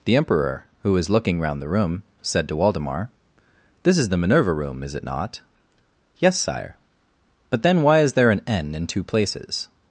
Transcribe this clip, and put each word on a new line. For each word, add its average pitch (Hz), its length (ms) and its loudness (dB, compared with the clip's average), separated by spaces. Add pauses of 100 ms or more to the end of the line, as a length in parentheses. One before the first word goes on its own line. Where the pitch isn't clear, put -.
The 107 100 4
Emperor, 76 500 0 (180)
who 101 100 2
was 90 160 0
looking 101 300 2
round 76 220 -4
the 71 80 -8
room, 95 340 -2 (180)
said 82 260 -2
to 76 80 -4
Waldemar: 82 540 -2 (760)
"This 180 140 2
is 123 120 0
the 90 80 0
Minerva 95 360 2
room, 69 300 -4
is 71 120 -10
it - 80 -8
not?" 67 380 -8 (800)
"Yes, 185 200 2
Sire." - 380 -8 (720)
"But 113 140 -2
then 175 180 4
why 151 180 6
is 147 140 2
there 123 180 4
an 101 160 2
'N' 78 280 -2
in 85 120 -4
two 92 160 -4
places?" - 680 -4 (220)